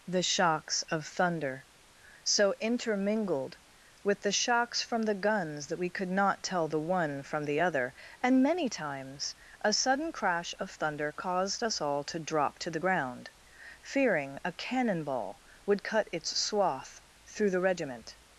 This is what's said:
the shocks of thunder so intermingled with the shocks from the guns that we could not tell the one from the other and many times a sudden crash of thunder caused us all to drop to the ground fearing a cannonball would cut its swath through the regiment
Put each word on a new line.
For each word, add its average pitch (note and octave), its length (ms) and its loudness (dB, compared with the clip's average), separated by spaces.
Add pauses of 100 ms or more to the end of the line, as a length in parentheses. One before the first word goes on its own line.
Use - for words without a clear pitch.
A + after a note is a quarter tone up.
the F3+ 160 0
shocks E3 640 2
of D#3 160 -2
thunder D#3 580 -2 (600)
so G3+ 360 4
intermingled G#3 1000 0 (440)
with G3+ 180 2
the G3+ 100 0
shocks A#3+ 500 2
from A3+ 220 -2
the G#3+ 100 2
guns F3+ 540 0
that D#3+ 100 -4
we F3+ 140 -2
could F#3+ 180 -4
not G3 320 2
tell E3+ 260 0
the D#3 120 0
one D#3 420 0
from D3+ 240 -4
the D3 160 2
other C#3+ 320 2 (260)
and C4 220 6
many D#4 260 2
times C#3 680 -6 (260)
a G#3+ 100 2
sudden C4+ 400 0
crash F3 460 -2
of G3 140 -6
thunder D3+ 400 -2
caused F#3 500 -2
us A3+ 180 -2
all C#3+ 260 0
to - 140 -6
drop D3+ 380 0
to - 140 -6
the D#3 100 -4
ground C#3+ 500 -2 (520)
fearing D#3+ 600 0
a F3 120 -2
cannonball D3+ 880 -2 (240)
would G3+ 180 2
cut - 300 0
its - 200 -4
swath - 680 0 (240)
through G#3 240 0
the F3+ 100 2
regiment E3 560 -2 (240)